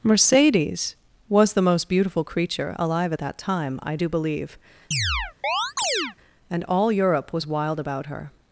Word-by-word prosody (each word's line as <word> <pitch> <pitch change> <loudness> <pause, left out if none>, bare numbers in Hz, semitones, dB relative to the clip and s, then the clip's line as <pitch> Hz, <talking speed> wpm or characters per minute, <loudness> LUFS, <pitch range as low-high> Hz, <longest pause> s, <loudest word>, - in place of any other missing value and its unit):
Mercedes 260 +7 +5 0.3
was 210 0 +5
the 195 - +2
most 175 -3 +2
beautiful 185 -3 +1
creature 170 +3 -3
alive 170 0 -1
at 155 - -3
that 140 - -7
time, 155 -10 -4
I 150 +1 -5
do 170 +2 -1
believe, 160 -2 -4 1.9
and 170 0 -4
all 195 +5 +2
Europe 185 - +1
was 165 -2 -3
wild 155 +1 -3
about 140 -1 -6
her. 145 -1 -12
170 Hz, 140 wpm, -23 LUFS, 155-190 Hz, 1.9 s, Mercedes